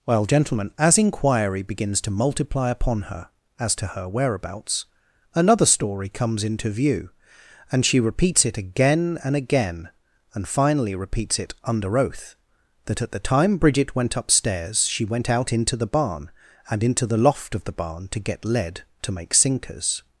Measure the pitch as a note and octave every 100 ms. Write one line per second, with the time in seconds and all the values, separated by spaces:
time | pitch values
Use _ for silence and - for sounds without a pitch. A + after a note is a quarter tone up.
0 | - A2+ G#2 C#3+ D3 A2+ G2+ - D#3+ A3
1 | G#3 - C#3+ A#2+ G2+ F#2+ F#2+ G2+ G#2 G2
2 | - G2 C3+ C3+ C#3 C#3 B2+ B2 - A2
3 | - F2 - _ _ _ A#2 - F#2+ -
4 | F#2 A2 C3+ F#2+ - G#2 - - - _
5 | _ _ _ E3 F3+ A3+ D3+ - A2 G2
6 | G2 - A#2+ A2 G#2+ A2 A#2 G2+ C#3+ G#2+
7 | G2+ _ _ - - - - B2+ A#2+ B2+
8 | A2+ - F#3 - A#2+ G#2+ F#2+ G#2+ C3 D#3+
9 | E3+ E3 C3+ C#3+ B2+ C#3 G2 E2 F2 _
10 | _ _ _ G#2+ F#2 - C#3+ D3+ A2 F#2+
11 | F#2+ A2+ G#2 - F#2+ - - A2+ F#2+ A#2+
12 | B2 - - - _ _ _ _ - A2+
13 | A#2 G#2 - C3+ F#3 F#3 D#3+ C3+ C3+ C3
14 | A#2+ B2+ - - A#2+ F2+ E2+ G#2+ - -
15 | G#2+ A#2 A#2 A#2+ B2+ A#2 A2+ A#2 A2 D#3
16 | C3 D#2 D2 - - _ - G#2+ A#2+ A#2+
17 | A2+ A2+ B2+ - - G2+ - - E2+ E2
18 | F#2+ A2+ G2+ - G#2+ A#2 E2+ F#2 - _
19 | - F#2 E2+ - C3+ C3 - - - -
20 | _ _